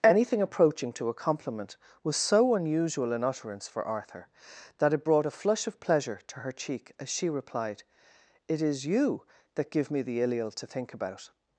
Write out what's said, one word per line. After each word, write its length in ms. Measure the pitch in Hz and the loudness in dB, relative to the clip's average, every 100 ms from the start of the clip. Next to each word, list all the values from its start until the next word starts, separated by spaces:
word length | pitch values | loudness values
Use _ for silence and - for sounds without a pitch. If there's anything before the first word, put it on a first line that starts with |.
Anything 380 | - 190 240 220 | 8 6 4 0
approaching 500 | 190 - 160 - 123 | 0 4 4 4 -8
to 160 | - 117 | -4 -4
a 40 | |
compliment 640 | 113 - 156 - 110 101 - - _ | -2 -2 -2 -4 -8 -10 -14 -20 _
was 120 | 160 | -4
so 400 | 147 - 208 254 | -4 2 4 4
unusual 580 | 214 160 156 165 151 120 | 2 0 0 -2 -2 -2
an 100 | 117 | 0
utterance 440 | 123 131 113 101 - | -2 -4 -10 -12 -8
for 200 | 113 - | -6 -4
Arthur, 420 | 110 - 92 - _ - - - _ | -6 -8 -18 -18 _ -20 -20 -20 _
that 140 | 151 | 2
it 120 | 151 | 2
brought 220 | 156 151 147 | 4 4 2
a 100 | - | -2
flush 300 | 196 214 - | 0 0 -2
of 120 | - | -6
pleasure 420 | - 156 135 101 | 2 2 2 -8
to 140 | - 131 | -12 -10
her 120 | 131 | -10
cheek, 420 | - - 127 - - | -8 -8 -8 -10 -14
as 100 | 139 | -8
she 200 | - 175 | -4 -2
replied" 540 | 143 - 123 110 104 - _ _ _ _ _ - | -2 -4 -4 -4 -8 -16 _ _ _ _ _ -4
It 160 | 156 | 0
is 240 | 156 139 139 | 0 0 0
you, 380 | 214 285 - _ - _ | 0 2 -2 _ -20 _
that 160 | - 147 | -6 -2
give 220 | 156 139 | 0 0
me 100 | 147 | -2
the 180 | 123 120 | -2 0
ileal 340 | 123 120 110 - | 0 0 -4 -8
to 120 | 127 | -10
think 260 | 135 123 | -8 -10
about." 380 | 113 95 98 - _ _ | -8 -8 -8 -18 _ _